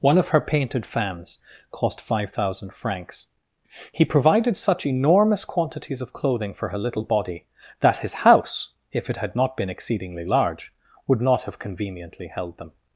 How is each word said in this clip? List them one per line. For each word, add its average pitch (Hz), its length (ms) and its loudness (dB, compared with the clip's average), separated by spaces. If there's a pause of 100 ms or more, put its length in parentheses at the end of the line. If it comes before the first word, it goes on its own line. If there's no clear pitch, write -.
One 143 160 6
of 185 120 2
her 147 120 4
painted 135 440 -2
fans 95 540 -6 (320)
cost - 300 -2
five 107 300 -2
thousand 98 420 -4
francs. - 540 -8 (640)
He - 120 2
provided 185 540 4
such - 280 0
enormous 170 600 4
quantities 147 560 -4
of 123 100 -8
clothing 110 420 -2
for 98 160 -6
her 101 80 -4
little 110 260 -4
body, 98 420 -2 (340)
that - 180 4
his - 180 -4
house, - 580 4 (180)
if - 180 -4
it - 80 -4
had 104 180 -6
not 127 200 0
been 98 140 -4
exceedingly 90 560 -4
large, 95 480 0 (340)
would 120 140 4
not 127 220 2
have - 160 -10
conveniently 92 680 -8
held 87 300 -8
them. 82 140 -14 (240)